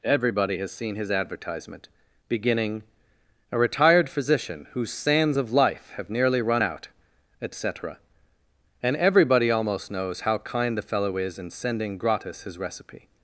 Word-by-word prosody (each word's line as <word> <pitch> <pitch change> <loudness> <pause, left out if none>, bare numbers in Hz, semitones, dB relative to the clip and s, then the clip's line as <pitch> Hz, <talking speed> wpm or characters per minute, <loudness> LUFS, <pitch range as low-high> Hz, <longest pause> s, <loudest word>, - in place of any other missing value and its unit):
Everybody 105 -8 +1
has 95 -1 -6
seen 110 -3 -6
his 105 -1 -5
advertisement, 95 -1 -5 0.4
beginning 115 -2 0 0.7
"A 120 - -1
retired 160 +8 +6
Physician 140 - -1
whose 120 -4 -4
sands 150 -1 +2
of 130 -5 -1
life 135 0 +2
have - - -8
nearly 125 +2 +2
run 115 0 +2
out," - - -2 0.5
et - - -7
cetera. - - -6 0.8
And 125 +4 +1
everybody 130 -11 +5
almost 110 -4 -1
knows 95 -2 -5
how 110 -1 0
kind 120 -2 -2
the 105 - -6
fellow 100 -2 -1
is 95 -1 -4
in 90 -2 -9
sending 110 -2 -4
gratis 110 0 -2
his - - -11
recipe. - - -10
115 Hz, 150 wpm, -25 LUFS, 100-130 Hz, 0.8 s, retired